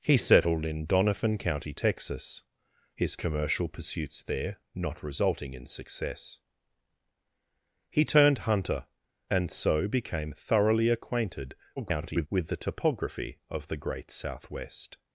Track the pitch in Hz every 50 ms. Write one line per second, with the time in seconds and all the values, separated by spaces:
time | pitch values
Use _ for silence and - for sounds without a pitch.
0 | _ - 147 127 - - 107 87 - 85 82 80 78 78 78 78 78 76 95 92
1 | 101 104 101 - - 110 107 101 - 90 76 73 - 76 73 - - 110 - -
2 | - - 71 64 - - - - _ _ _ _ _ _ _ _ _ _ _ -
3 | - - - - - 87 78 76 76 - - - 90 80 - - 78 - - 85
4 | 76 71 - - - - 76 67 76 90 98 _ _ _ _ 92 87 76 69 -
5 | - 76 71 - 101 98 85 - 76 67 65 65 65 - - - - - - -
6 | 80 71 67 - - - - _ _ _ _ _ _ _ _ _ _ _ _ _
7 | _ _ _ _ _ _ _ _ _ _ _ _ _ _ _ _ _ _ - 147
8 | 151 - - 156 143 147 143 - - 113 107 101 90 - 78 67 - _ _ _
9 | _ _ _ _ _ _ 104 92 90 82 - - - 90 80 78 87 104 117 127
10 | - - - 78 78 78 78 - - - 117 107 104 107 110 113 113 117 117 -
11 | - - 123 120 117 90 - - 67 65 - _ _ _ _ 135 110 - 82 76
12 | 73 - - 87 78 - 104 95 78 - 87 - - - - - - 160 131 -
13 | 82 71 - - 60 57 - _ _ _ 80 78 - - - 78 - 76 69 67
14 | - - - - - 71 65 62 - - 73 69 65 - - - - - - _
15 | _ _